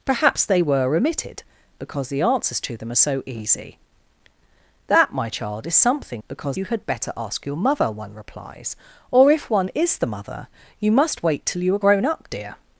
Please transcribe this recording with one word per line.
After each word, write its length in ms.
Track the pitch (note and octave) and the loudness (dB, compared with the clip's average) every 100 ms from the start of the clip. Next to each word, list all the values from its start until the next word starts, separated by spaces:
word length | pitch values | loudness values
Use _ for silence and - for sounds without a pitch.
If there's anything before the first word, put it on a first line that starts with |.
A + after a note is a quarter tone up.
Perhaps 400 | - B3+ D4+ - | -2 2 2 2
they 160 | - F#3 | 2 2
were 340 | D#3+ C#3 B2+ | 4 2 2
omitted 480 | D#3+ C#4 - - - - _ _ _ | 2 0 -2 -8 -14 -20 _ _ _
because 300 | C#3+ D3 C3 | -8 -6 -4
the 120 | C#3 | 0
answers 380 | F#3 C4 - - | 0 0 -2 -6
to 160 | - A2+ | -6 -8
them 140 | A#2 | -2
are 40 | |
so 280 | A#2+ D3+ C#3 | 0 2 0
easy. 540 | C3+ A#2 G#2 - F2+ - _ _ _ _ _ _ _ _ _ _ _ | -6 -8 -2 -2 -4 -18 _ _ _ _ _ _ _ _ _ _ _
"That, 260 | A3 - | 4 4
my 160 | - A#2 | 0 -4
child, 360 | - G#2+ G#2+ | -4 -6 -6
is 100 | E3 | 0
something 480 | - A#3+ C#4+ - A2+ - | 2 2 0 -6 -12 -10
because 300 | - C#3+ C#3 | -8 -6 -4
you 80 | |
had 200 | F#3+ A3+ | -4 -6
better 260 | - A#2+ - - | -4 -6 -6 -6
ask 280 | G#2+ - | -8 -6
your 120 | C#3 D3 | -6 0
mother," 340 | A3+ D4 B2 | 0 2 0
one 220 | G#2+ G2+ | -2 -10
replies; 600 | G#2+ - - G2 - - - - - _ | -12 -14 -14 -14 -12 -12 -14 -20 -20 _
or 200 | B3+ C#4 | 6 8
if 180 | D4+ - | 6 2
one 200 | G#3+ F#3 | 0 0
is 220 | - E4+ - | 0 -2 0
the 100 | B2+ | -2
mother, 400 | G#2 - A2 - - - _ | -4 -8 -10 -12 -20 -20 _
"You 120 | G#3 | 2
must 320 | A3+ D#4+ - | 4 2 0
wait 220 | E3+ D3 | -2 0
till 160 | - F3 | -4 -2
you 140 | F3+ | 0
are 40 | G3+ | 2
grown 280 | G3+ G3+ | 4 4
up, 240 | B3 - - | 2 -2 -8
dear." 260 | G#2 G#2 - _ | -10 -10 -14 _